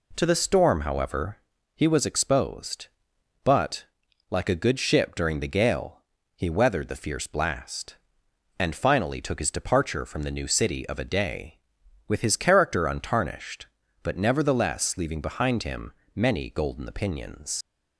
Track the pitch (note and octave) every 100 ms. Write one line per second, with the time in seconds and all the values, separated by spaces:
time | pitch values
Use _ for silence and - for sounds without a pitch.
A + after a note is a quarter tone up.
0 | _ - E3 E3+ - F#3+ E3+ E2+ C#2+ C#2
1 | C#2 C#2 E2+ - _ _ _ _ D#3 D#3
2 | G2+ - - C3+ C#2 - - - - _
3 | _ _ _ _ - C3+ D2 - - _
4 | _ _ _ F#2+ F#2+ F2 A#2 C3 - D3
5 | - - E2+ D2+ C#2+ F#2+ A#2 D2+ - -
6 | _ _ _ _ F2 E2 B2 F2 C#2 C2+
7 | D#2 C2+ - D2+ D#2+ B1+ - - - -
8 | _ _ _ _ _ - F2 D2 C3 C#3+
9 | D#2 C2 - E2+ - - - C3+ - D#2
10 | B1+ D#2 D2 C#2 C#2 - F2+ C#2 - -
11 | B1 F#2+ F#2+ - - _ _ _ - -
12 | - G#2+ A2+ - - G3 E3+ F#2 D#2 C#2+
13 | - A#2 E2+ - - - - _ _ _
14 | E2+ D#2+ G#2 C3+ D3 B2+ F#2+ B1+ - -
15 | E2 D#2+ D2+ - - A#2 D2 B1 A1+ _
16 | _ - B2 F2+ B1+ - D2 B1 B1 -
17 | G2+ D2 A1 - - - - _ _